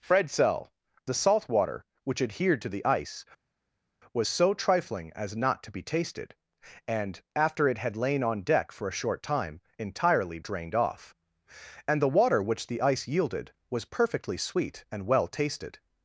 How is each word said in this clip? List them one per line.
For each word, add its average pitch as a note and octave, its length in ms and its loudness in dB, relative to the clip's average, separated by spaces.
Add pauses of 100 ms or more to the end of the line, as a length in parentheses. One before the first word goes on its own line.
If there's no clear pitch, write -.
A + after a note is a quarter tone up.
fred F3+ 280 2
sell A2+ 420 2 (320)
The C3 80 -4
salt G3+ 340 2
water F#2+ 380 2 (200)
which C3+ 180 0
adhered C3+ 400 0
to A2+ 80 -6
the F#2+ 160 -6
ice, A2 400 -2 (880)
was A#2 160 0
so F#3 280 2
trifling A2+ 600 0
as G#2 220 -8
not B2+ 280 0
to G2+ 80 -16
be F#2 100 -8
tasted, - 540 -6 (520)
and, G#2+ 340 -4 (140)
after D3+ 320 2
it A#2+ 120 0
had A2+ 180 -4
lain C3+ 260 0
on A2 200 -2
deck C3+ 280 2
for G#2 160 -8
a F#2 60 -4
short G#2 280 -4
time, F2+ 380 -4 (200)
entirely G2+ 600 0
drained E2+ 360 -6
off; - 400 -2 (760)
and D3 140 2
the C#3 60 4
water E3 340 4
which G#2+ 240 -2
the A#2+ 160 -2
ice C3+ 240 2
yielded, C3 460 -2 (180)
was A#2+ 160 -4
perfectly C#3+ 500 -2
sweet - 540 -4
and G2 160 -8
well A2 200 4
tasted. - 520 -6 (260)